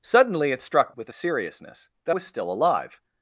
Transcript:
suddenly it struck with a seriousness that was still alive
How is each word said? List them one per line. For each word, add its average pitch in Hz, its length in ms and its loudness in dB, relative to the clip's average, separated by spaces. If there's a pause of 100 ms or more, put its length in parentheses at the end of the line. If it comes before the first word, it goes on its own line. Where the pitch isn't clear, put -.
suddenly 185 500 4
it 131 100 -2
struck - 340 2
with 113 180 -14
a 120 60 -16
seriousness 104 760 -6 (160)
that 170 100 0
was 180 160 -2
still 90 260 -6
alive 113 480 0 (220)